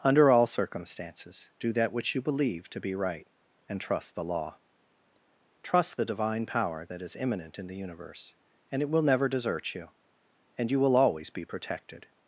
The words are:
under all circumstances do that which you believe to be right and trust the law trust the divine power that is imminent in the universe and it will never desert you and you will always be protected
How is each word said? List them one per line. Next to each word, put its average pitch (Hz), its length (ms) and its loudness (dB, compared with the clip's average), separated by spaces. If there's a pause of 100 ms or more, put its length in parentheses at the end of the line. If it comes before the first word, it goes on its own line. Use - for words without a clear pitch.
under 139 280 8
all 120 160 8
circumstances - 1120 -6
do 117 140 -2
that 113 200 0
which 117 220 -4
you 127 80 -2
believe 135 480 -2
to - 80 -8
be 98 160 -4
right 92 320 -4 (420)
and 101 100 -4
trust - 360 -4
the 87 100 -4
law 82 320 -4 (1040)
trust - 380 0
the 117 80 0
divine 110 420 -2
power 87 400 -2
that 90 160 -10
is 87 140 -8
imminent 98 420 -4
in 95 80 -10
the 95 160 -10
universe 85 540 -10 (340)
and 135 100 -2
it 147 100 -2
will 160 120 4
never 135 260 4
desert 117 460 -2
you 85 160 -12 (680)
and 120 140 0
you 135 80 2
will 135 160 4
always 92 360 4
be 85 140 -8
protected - 600 -10 (200)